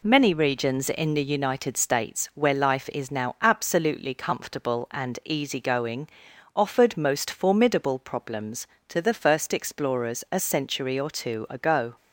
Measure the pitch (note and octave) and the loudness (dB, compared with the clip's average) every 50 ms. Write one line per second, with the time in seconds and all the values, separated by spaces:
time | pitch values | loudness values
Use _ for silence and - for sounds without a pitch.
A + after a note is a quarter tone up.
0 | - G#3 B3 C#4 C4+ G#3 E3+ D3+ D#3 C#3+ C#3 B2 - C#3 C3 C3 C#3 - - - | 4 6 6 6 6 6 4 4 2 2 2 2 0 0 0 0 -2 -2 -2 0
1 | E3 D#3 D3+ D3 C#3+ C3+ D3 C#3 C#3 C3 C3 - - C#3 A#2+ - - - C3 A#2 | 0 0 2 0 0 0 -2 0 0 -2 -2 -2 -4 -6 -2 -2 0 2 0 0
2 | A2+ - - - - - _ D3 D3 C#3+ C#3 C#3 C#3 C3+ C3+ C3 - - - D3 | 0 -4 -6 -8 -8 -8 _ 0 0 2 2 2 2 2 0 0 -4 -8 -8 -8
3 | C3+ C3 C#3+ C3+ B2 B2 - _ - A3+ G#3+ - - - - E3+ D#3+ D3+ - - | -8 -4 -4 -4 -4 -4 -4 _ 2 2 2 2 -2 0 0 2 2 2 -2 -2
4 | - C3+ B2+ - - - C#3+ - - - - C3 _ A#2+ A#2+ A#2+ A#2+ _ - C#3+ | -6 -8 -8 -6 -4 -4 -4 -4 -6 -10 -12 -6 _ -2 -2 -2 -4 _ -6 -6
5 | C3 B2 A#2 - _ - D#3 D3+ D3 C#3 - C3+ - C#3 B2 B2 A#2+ A#2 A#2 B2+ | -6 -6 -6 -8 _ -6 -4 -4 -4 -4 -6 -4 -2 0 0 0 0 -4 -6 -8
6 | D3+ - - - - - - - - _ _ - G#3 - - - A#3+ A#3+ - E3+ | -10 -12 -16 -20 -20 -20 -20 -20 -20 _ _ 0 0 2 6 6 6 6 4 2
7 | D3+ C#3 C#3+ - - - - - - F#3 G3 G#3+ A#3+ B3 G#3 E3+ - C#3 C3 C3 | 0 2 0 0 -4 -8 -6 0 2 4 6 6 4 4 4 2 0 0 -2 -2
8 | _ - - A#2+ _ - A2+ G#2+ G#2+ G#2+ A2+ - - _ _ _ _ _ - F3 | _ -8 -8 -8 _ -6 -8 -8 -6 -8 -10 -10 -14 _ _ _ _ _ -6 0
9 | E3+ A3 A3+ - - D3 D3+ D#3 - - - - - - - - D3 C3+ C3 B2 | 0 0 -2 4 4 4 4 4 2 -4 -4 -4 -4 -8 -6 -4 -2 0 0 0
10 | A#2+ A#2 A#2+ - - _ - F#3 - - - D3+ C3+ - - - C#3 C3 C3 C3+ | -2 -4 -6 -8 -6 _ -4 -2 -2 0 -2 -2 -2 -2 -6 -4 -4 -4 -2 -2
11 | C#3 D#3 - - - B2+ A2+ A2 A2+ - C3 B2+ - D#3+ D#3+ C#3 A#2 A#2+ A#2 _ | -4 -4 -8 -6 -6 -4 -4 -6 -6 -8 -10 -2 0 2 2 2 0 -4 -8 _
12 | _ _ | _ _